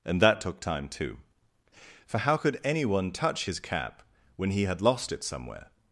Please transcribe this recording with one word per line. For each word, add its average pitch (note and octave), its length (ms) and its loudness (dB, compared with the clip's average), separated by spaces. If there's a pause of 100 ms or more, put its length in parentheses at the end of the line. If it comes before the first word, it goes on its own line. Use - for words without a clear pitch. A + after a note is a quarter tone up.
And F2 180 2
that G#2+ 200 8
took F2+ 180 -6
time, D2 280 -4
too. B1 300 -8 (880)
For - 140 -2
how D3 180 2
could C#3+ 260 0
anyone G#2 480 2
touch D#3+ 340 -2
his F2+ 160 -4
cap - 420 -6 (340)
when F#2+ 160 0
he G2+ 120 2
had F#2 160 -2
lost B2 320 2
it C#2+ 120 -6
somewhere? A#1 460 -10 (220)